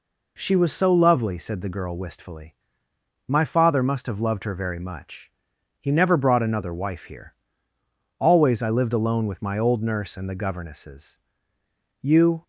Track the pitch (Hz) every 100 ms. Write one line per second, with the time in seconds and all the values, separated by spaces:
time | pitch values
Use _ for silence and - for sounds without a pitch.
0 | _ _ _ - - 190 175 - 190 180
1 | 170 156 110 87 - 101 98 95 90 87
2 | 87 - - 80 78 _ _ _ _ _
3 | _ _ - 147 156 170 165 139 127 139
4 | - 101 113 107 110 90 92 87 90 80
5 | - - - _ _ _ _ _ 139 147
6 | 180 165 131 123 113 110 87 85 98 90
7 | - 64 - _ _ _ _ _ _ _
8 | _ _ 147 175 143 113 113 117 120 113
9 | 113 117 110 95 104 101 117 120 113 107
10 | 98 - 95 95 101 90 82 71 76 69
11 | - - _ _ _ _ _ _ _ _
12 | 139 160 170 165